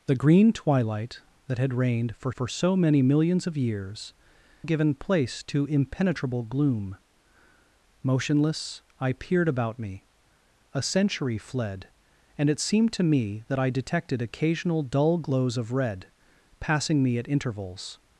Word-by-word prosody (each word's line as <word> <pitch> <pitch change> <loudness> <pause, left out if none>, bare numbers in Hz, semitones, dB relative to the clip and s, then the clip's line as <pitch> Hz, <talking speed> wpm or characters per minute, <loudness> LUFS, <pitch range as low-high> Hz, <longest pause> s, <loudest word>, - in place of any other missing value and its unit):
The 140 - +3
green 175 - +7
twilight 120 - -1 0.3
that 130 -2 -3
had 130 0 0
reigned 120 -3 0
for 130 -3 -5
for 125 0 -5
so 175 - 0
many 155 -6 +5
millions 160 +7 +3
of 160 -5 -5
years, 105 -4 -5 0.5
given 155 -2 +1
place 145 - -1
to 140 -1 -1
impenetrable 140 -3 -1
gloom. 115 -6 -1 1.1
Motionless, 145 +4 0 0.2
I 130 -1 0
peered 175 +6 0
about 120 -7 -1
me. 100 -3 -10 0.7
A 135 - -3
century 185 - 0
fled, 100 -4 -7 0.5
and 145 0 +2
it 150 - +1
seemed 220 +2 +3
to 190 - -1
me 115 - +1
that 135 -1 -2
I 130 0 +2
detected 135 +1 -3
occasional 160 - -1
dull 145 +6 +2
glows 130 -5 -1
of 120 -2 -4
red, 125 -8 -3 0.5
passing 150 -2 +1
me 125 -2 +2
at 120 - -5
intervals. 105 -10 -5
135 Hz, 140 wpm, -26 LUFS, 120-155 Hz, 1.1 s, green